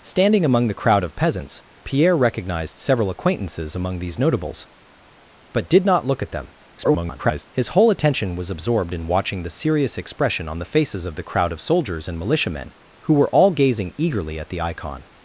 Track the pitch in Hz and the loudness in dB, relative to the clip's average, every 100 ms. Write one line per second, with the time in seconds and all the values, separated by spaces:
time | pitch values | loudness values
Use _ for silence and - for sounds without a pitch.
0 | - - 196 214 156 120 120 101 120 101 | -2 2 4 4 4 4 2 0 2 4
1 | 87 - 165 101 71 - - - - 135 | 2 -2 -2 -2 -6 -8 -8 -18 -4 2
2 | 170 170 120 110 90 85 80 - - 127 | 4 4 2 0 -4 -4 -4 -4 0 2
3 | 98 90 - - 90 - 78 92 90 90 | 0 0 -2 -2 -4 -6 -4 -4 -4 -4
4 | 87 82 143 117 78 - - - - - | -6 0 0 0 -4 -8 -10 -16 -20 -20
5 | - - - - - 117 90 185 190 180 | -20 -20 -20 -20 -6 -6 4 4 4 2
6 | 127 135 - 73 67 _ - - - 151 | 0 -2 -4 -8 -10 _ -20 -4 0 2
7 | 85 69 117 78 - - 123 180 226 190 | 0 -2 -2 -2 -4 -2 0 4 4 4
8 | 151 135 95 87 90 82 113 117 87 87 | 2 0 -2 -4 -4 -4 0 0 0 -4
9 | 82 90 95 95 85 - 151 156 131 - | 0 0 0 -6 -4 -2 0 0 0 -2
10 | - - 135 - 78 82 85 156 147 95 | -6 -2 -2 -2 -4 -6 0 0 0 -2
11 | 85 78 87 98 87 82 - 175 117 82 | -6 -8 -4 0 0 -2 0 0 0 -6
12 | 78 82 92 147 - 73 62 - - - | -6 -6 -2 -2 -2 -4 -10 -18 -20 -12
13 | - 147 135 143 196 143 135 113 90 - | 0 2 4 6 4 4 2 2 -2 -2
14 | 170 117 78 78 76 87 85 85 78 67 | -2 0 -4 -6 -6 -4 -4 -6 -10 -10
15 | - - | -16 -20